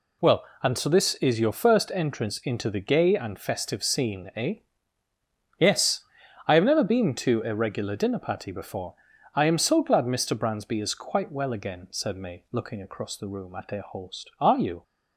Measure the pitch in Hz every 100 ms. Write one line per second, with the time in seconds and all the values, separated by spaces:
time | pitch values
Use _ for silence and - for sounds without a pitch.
0 | _ _ 165 107 - - 131 123 147 180
1 | - - 139 113 113 - 233 214 - 190
2 | 151 - 110 - - 117 117 101 95 143
3 | 175 196 117 92 - 113 - 113 - -
4 | 120 95 95 107 131 220 _ _ _ _
5 | _ _ _ _ _ _ 180 - - -
6 | _ _ - - - 156 214 320 196 240
7 | 196 120 - 113 113 107 110 107 101 104
8 | 233 240 - 101 - 92 - 101 87 _
9 | _ _ - - 160 165 - 320 - 202
10 | 120 123 - 117 117 107 - 110 104 -
11 | - 202 190 139 139 110 98 90 92 -
12 | 110 95 92 90 _ 120 - 107 95 -
13 | 110 - 101 98 92 92 - 104 95 101
14 | 92 - - _ 160 254 107 85 _ _
15 | _